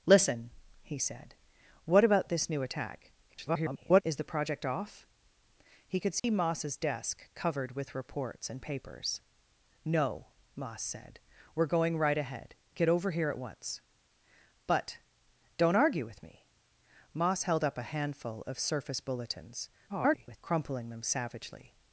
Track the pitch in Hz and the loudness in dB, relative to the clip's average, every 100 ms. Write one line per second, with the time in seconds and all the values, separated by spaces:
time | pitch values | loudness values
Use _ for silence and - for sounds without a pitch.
0 | - - - 120 117 - - - - 139 | 10 8 8 -2 -8 -16 -20 -20 -8 -4
1 | - 117 - - _ _ - - - 185 | -4 -6 -14 -20 _ _ -20 -16 6 6
2 | 220 202 - 165 - 151 127 156 110 - | 8 4 2 -4 -2 -2 -2 -4 -6 -8
3 | - _ _ - - 160 160 - - 185 | -20 _ _ -14 -4 -2 -2 -4 6 6
4 | 165 147 135 156 151 143 139 135 202 - | 6 -4 -4 -4 -4 -4 -4 -4 -6 -14
5 | - _ _ _ _ _ - - _ 185 | -20 _ _ _ _ _ -20 -20 _ -2
6 | 202 202 240 208 165 165 151 - 151 117 | -2 -2 0 2 2 0 -4 -2 -2 -2
7 | - - - - 175 139 127 123 139 135 | -6 -8 -14 -2 -2 -2 -4 -6 -6 -8
8 | - 147 127 - - 127 - 139 - 64 | -6 -6 -6 -6 -10 -10 -6 -8 -8 -8
9 | - - _ _ _ _ _ _ 156 160 | -6 -8 _ _ _ _ _ _ -2 2
10 | 135 80 - _ _ - 127 110 - 113 | 2 -2 -12 _ _ -10 -10 -8 -10 -10
11 | - - _ - - - 156 170 165 165 | -14 -20 _ -20 -10 -2 2 2 2 2
12 | 151 147 131 131 - - _ - 165 175 | 2 2 -2 -8 -12 -20 _ 0 4 4
13 | 190 165 151 120 120 - - - _ _ | 2 0 -2 -2 -8 -10 -12 -12 _ _
14 | _ _ _ _ _ _ - 160 - - | _ _ _ _ _ _ 2 2 2 -16
15 | _ _ _ _ _ - 170 196 302 185 | _ _ _ _ _ 2 4 6 4 2
16 | 113 104 82 - _ _ _ _ _ - | -6 -10 -18 -20 _ _ _ _ _ -20
17 | _ 151 175 190 - 160 151 127 120 151 | _ 0 0 2 2 2 2 -2 -6 -4
18 | 147 143 117 110 - 131 - 151 - 131 | -4 -4 -8 -8 -8 -6 -2 -2 -2 -8
19 | - 123 120 - - 120 - _ _ 190 | -4 -6 -6 -10 -10 -12 -14 _ _ 0
20 | 269 311 - 110 - 165 - 131 117 113 | 2 0 -4 -18 -2 -2 -2 -6 -6 -8
21 | - 139 120 113 - 107 - _ _ | -4 -2 -4 -8 -12 -16 -20 _ _